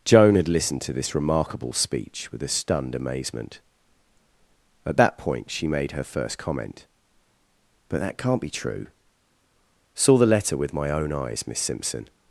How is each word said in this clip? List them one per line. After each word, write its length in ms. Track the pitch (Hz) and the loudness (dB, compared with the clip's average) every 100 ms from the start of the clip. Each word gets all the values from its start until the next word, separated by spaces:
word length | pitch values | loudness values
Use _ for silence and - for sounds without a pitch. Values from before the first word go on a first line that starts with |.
Joan 320 | - 113 107 | 8 10 10
had 120 | 101 80 | 6 4
listened 340 | 82 - 67 | 0 0 -4
to 100 | - | -4
this 220 | 65 67 | -6 -4
remarkable 580 | 73 76 80 76 - 62 | -2 0 0 0 -6 -6
speech 580 | - - 64 - - - | -4 -2 -4 -8 -14 -12
with 120 | 57 | -10
a 40 | 69 | -6
stunned 480 | - - 78 65 | -4 -2 -2 -2
amazement. 640 | 64 65 65 65 60 55 - _ _ _ _ _ _ _ _ _ _ _ _ | -6 -6 -6 -6 -10 -12 -16 _ _ _ _ _ _ _ _ _ _ _ _
At 120 | - 76 | -2 4
that 200 | 120 - | 4 2
point 320 | - 64 - | -6 -6 -6
she 180 | - 80 | -6 -2
made 240 | 76 69 | -2 -4
her 120 | 71 | -6
first 340 | 67 - 58 - | -6 -6 -6 -6
comment: 500 | - 69 52 - - _ _ _ _ _ _ _ _ _ _ | -6 -6 -8 -14 -20 _ _ _ _ _ _ _ _ _ _
"But 120 | 76 | -4
that 180 | 95 - | -4 -4
can't 240 | 127 127 | 0 0
be 80 | 78 | -2
true." 380 | - - - - _ _ _ _ _ _ _ _ _ _ | -6 -6 -8 -12 _ _ _ _ _ _ _ _ _ _
"Saw 240 | - - 131 | 0 6 6
the 80 | |
letter 320 | 117 107 - 69 | 6 4 0 -4
with 160 | 71 | -4
my 160 | 76 73 | -4 -2
own 240 | 76 76 | -2 -2
eyes, 340 | 73 64 55 - | -4 -6 -8 -8
Miss 120 | - | -6
Simpson." 500 | - 58 - 58 57 _ _ | -6 -6 -6 -8 -12 _ _